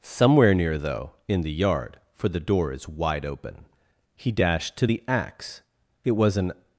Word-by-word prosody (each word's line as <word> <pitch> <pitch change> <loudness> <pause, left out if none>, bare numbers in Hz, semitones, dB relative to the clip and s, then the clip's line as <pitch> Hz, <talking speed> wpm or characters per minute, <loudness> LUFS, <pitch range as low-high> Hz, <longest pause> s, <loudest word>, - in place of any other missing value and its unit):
Somewhere 120 -5 +6
near 80 -4 0
though, 75 -1 -6 0.2
in 100 -4 0
the 80 -2 -5
yard, 85 -5 -1 0.2
for - - -2
the 90 - -4
door 85 -2 0
is 65 +4 -11
wide 80 -2 -3
open." 70 -2 -11 0.5
He 125 - -3
dashed 85 -8 0
to 125 - +2
the 115 -1 +1
axe 125 -6 -3 0.4
(it 120 -3 +1
was 105 -2 +3
an 90 -2 -1
90 Hz, 175 wpm, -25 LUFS, 80-105 Hz, 0.5 s, Somewhere